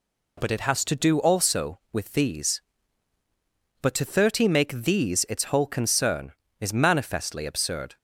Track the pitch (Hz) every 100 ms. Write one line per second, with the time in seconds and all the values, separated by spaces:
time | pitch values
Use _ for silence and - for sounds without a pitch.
0 | _ _ _ - 156 110 - 135 - 147
1 | 160 156 165 180 - 92 73 80 _ 110
2 | - - 139 78 71 - _ _ _ _
3 | _ _ _ _ _ _ _ _ 131 -
4 | 143 - 214 - 220 151 143 131 120 202
5 | 110 90 - 107 - 139 143 - 113 -
6 | 123 78 69 _ _ _ 98 110 160 160
7 | - 85 - 78 73 - - 82 65 -